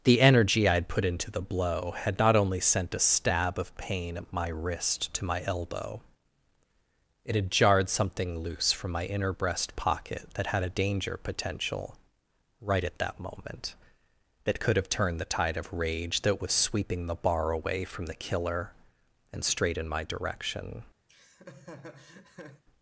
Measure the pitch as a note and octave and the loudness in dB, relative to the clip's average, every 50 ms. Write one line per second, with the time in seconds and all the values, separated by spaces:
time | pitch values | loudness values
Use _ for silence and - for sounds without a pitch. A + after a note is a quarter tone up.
0 | _ B2+ A#2+ A2+ C3 C3+ C3 A#2+ A2 G2 - A2+ G#2 F#2+ F2 F2 E2+ - - A#2 | _ 6 8 10 10 10 10 10 8 6 4 4 4 6 4 4 2 0 -2 0
1 | G2 F2+ F2 F2+ - G#2+ - F#2+ F#2+ - F#2+ F2+ F2+ F2 E2+ E2 - F2 - - | 0 0 -2 -2 -6 -6 -6 -8 -6 -2 -2 -2 0 0 -2 -2 -4 -6 -6 -2
2 | - A2 G2+ - A2 A2 A2+ G#2+ G2+ F#2+ F#2 F#2 - - - F#2+ F2+ - - - | -2 -2 0 4 4 6 6 6 4 2 0 0 2 2 2 2 0 -2 -2 0
3 | - - - - - G#2 F2 E2+ F2+ F2+ F#2 F2+ F2+ - - - - - G2+ F2+ | 2 2 2 2 2 2 2 2 0 0 -2 -4 -6 -6 -8 -12 -6 -4 -4 -4
4 | F2 E2+ E2+ F2 E2+ - - F2 E2+ E2+ D#2+ D#2+ D#2+ F2+ F2 E2+ - - - - | -4 -6 -8 -8 -10 -6 -4 -4 -4 -2 -4 -4 -4 -4 -4 -2 -2 -2 -2 -2
5 | - - - - G2+ F2 F2 F2+ F2+ F#2+ F2+ F2 E2+ - - - - - G#2+ A2+ | -4 -6 -4 -4 -2 -2 -2 -2 -2 -4 -4 -4 -4 -6 -6 -8 -6 -8 -10 -12
6 | - - _ _ _ _ _ _ _ _ _ _ _ _ _ _ _ _ _ _ | -14 -18 _ _ _ _ _ _ _ _ _ _ _ _ _ _ _ _ _ _
7 | _ _ _ _ _ - A2 G#2+ G2 F#2 - - A#2+ G#2 G2 F#2+ F#2+ - - - | _ _ _ _ _ 0 0 0 0 2 2 4 6 6 6 6 4 2 0 0
8 | G#2+ G2 - - F#2+ F2+ E2+ E2 E2 E2+ D#2+ - - - - - - F#2+ E2 E2+ | 0 -2 -2 -4 -4 -4 -4 -6 -6 -6 -4 -2 0 0 0 0 -4 -4 -4 -4
9 | F2 F#2 G2+ G2+ G2 F#2+ F2+ - F#2+ F2+ E2+ - - - - - - - D#2+ - | -4 -2 -2 -2 -2 -2 -2 -2 -2 -2 -2 -4 -6 -6 -6 -2 0 0 0 0
10 | - - - - - - - - G2+ - - G2+ F#2 F2+ - - F#2+ G2+ G2+ G2 | -4 -10 -10 -10 -10 -8 -6 -4 -2 -2 0 -2 -2 -2 0 0 0 0 0 -2
11 | - - F2+ - - - - - - F#2 - - - - - G1+ G1+ - - - | -2 -4 -8 -6 -8 -8 -6 -6 -6 -6 -6 -6 -6 -6 -6 -6 -8 -10 -14 -18
12 | _ _ _ _ _ _ _ _ _ _ _ _ A#2 G2 G2 F#2 F2 D#2+ - - | _ _ _ _ _ _ _ _ _ _ _ _ -2 0 2 2 2 -2 -4 -4
13 | - F2+ - - F2+ - - - - - - - - - - - - - _ _ | -6 -6 -4 -8 -10 -10 -10 -10 -12 -12 -12 -10 -10 -12 -12 -14 -20 -20 _ _
14 | _ _ _ _ _ _ _ _ _ G#2+ G2+ - - - G#2+ F#2 F2+ - - - | _ _ _ _ _ _ _ _ _ -2 -2 0 2 2 2 2 2 0 -2 0
15 | G#2 F2+ E2+ E2 E2+ - - - F2 E2 E2 E2 D#2 - - E2+ E2 E2 D#2+ E2 | 0 0 0 -4 -6 -4 -2 0 0 0 0 -4 -6 -6 -4 -2 -2 0 -2 -2
16 | E2+ E2+ - - - G#2 G2 - F#2+ - - - - - - G#2 G2 - F2+ F2 | -4 -4 -4 0 2 0 0 0 -2 -2 0 0 0 0 0 -2 -2 -2 -4 -4
17 | F2 E2+ E2+ - - F#2 E2+ D#2+ D#2+ D#2+ E2 D#2+ D#2 - - F#2 F#2 - - - | -2 -4 -6 0 0 2 2 2 0 0 0 -2 -2 -2 -4 -4 -4 -6 -6 -8
18 | F2 D#2 D#2 _ - - G2+ F2 E2+ F2 E2+ F2 F2 - - - - _ _ _ | -8 -8 -8 _ -6 -4 -2 -2 0 -2 -2 -2 -4 -6 -12 -20 -20 _ _ _
19 | _ _ _ _ _ _ - F2+ F2+ - - - G2 F2 D#2+ E2 D#2+ D#2+ D#2 D#2 | _ _ _ _ _ _ -10 -4 -2 -2 0 2 0 0 0 -2 -4 -4 -4 -6
20 | E2 - - - F2 E2 - - - - - G2+ F#2+ G2 G#2 A2+ A#2 - _ _ | -4 -6 -6 -6 -4 -6 -6 -6 -8 -8 -6 -6 -8 -10 -12 -12 -14 -16 _ _
21 | _ _ _ _ - _ _ _ - F3+ C3+ C#3 - F3+ D#3+ C3+ C#3+ D#3+ C#3+ C3+ | _ _ _ _ -20 _ _ _ -20 -20 -20 -18 -18 -18 -18 -16 -16 -18 -20 -20
22 | - - E3+ F#3+ - _ _ - D#3 C3+ C3+ _ _ _ _ _ | -20 -20 -20 -20 -20 _ _ -20 -20 -20 -20 _ _ _ _ _